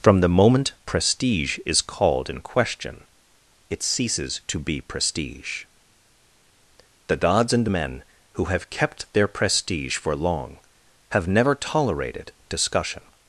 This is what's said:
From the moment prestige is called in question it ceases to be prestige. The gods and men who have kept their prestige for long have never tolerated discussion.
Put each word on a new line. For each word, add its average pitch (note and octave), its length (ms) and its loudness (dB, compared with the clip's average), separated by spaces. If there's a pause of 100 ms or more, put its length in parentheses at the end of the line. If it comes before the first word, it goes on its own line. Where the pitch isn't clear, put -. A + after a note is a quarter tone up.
From G2 200 8
the F2 80 6
moment A#2 440 6 (120)
prestige F2 800 -2
is D#2 160 0
called C#2 480 0
in B1+ 100 -10
question - 640 -4 (640)
it - 140 -6
ceases - 640 -4
to F#2 100 -4
be D2 220 -4
prestige. - 840 -6 (1400)
The D#2+ 100 0
gods G2+ 360 2
and A#2 160 2
men C#2+ 340 -4 (300)
who F#2 120 -2
have F2+ 260 -4
kept - 420 -4
their G#2 160 4
prestige D#2+ 680 -2
for D2+ 200 -2
long D2+ 420 -4 (540)
have F#2 160 2
never A#2+ 260 4
tolerated E2 760 -4 (160)
discussion. - 540 -2 (260)